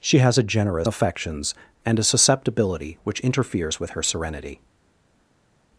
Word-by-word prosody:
She 160 - +5
has 130 -2 +5
a - - +4
generous 100 -5 -1
affections, 75 -3 -3 0.3
and 115 0 +1
a 110 - 0
susceptibility 95 - +3
which 105 - -4
interferes 125 - -2
with - - -8
her - - -7
serenity. 80 -4 -4
105 Hz, 135 wpm, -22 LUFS, 80-125 Hz, 0.3 s, She